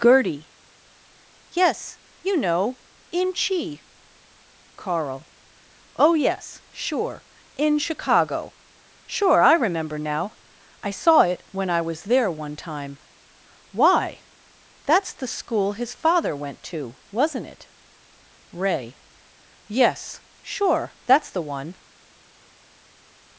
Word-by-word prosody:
Gertie: 235 - +5 1.0
"Yes, 360 0 +1 0.2
you 390 +1 +1
know, 200 - 0 0.3
in 365 +1 0
Chi," 355 -4 -2 0.9
Carl: 155 -8 -4 0.7
"Oh 330 +3 +6
yes, 305 - -1
sure; - - -4 0.3
in 300 0 +2
Chicago; 300 +2 0 0.5
sure, 395 -4 +4
I - - +9
remember 165 - 0
now; 150 +6 -3 0.4
I 205 - -3
saw 320 +11 +6
it 180 0 0
when 195 -1 -3
I 170 -1 +2
was 165 -1 -5
there 240 -1 +3
one 150 -2 -8
time. 145 -3 -8 0.7
Why! - - +3 0.7
That's 370 +6 +3
the 260 - -7
school 205 -4 -1
his 240 +3 -6
father 330 - +2
went 145 -1 -9
to, 135 -7 -6 0.2
wasn't 265 +5 0
it?" - - -17 0.8
Ray: 175 -10 -3 0.7
"Yes, 245 +4 +1 0.2
sure, 400 - 0
that's 265 +4 +5
the 180 - -4
one." 145 +4 -8
200 Hz, 105 wpm, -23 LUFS, -, 1.0 s, I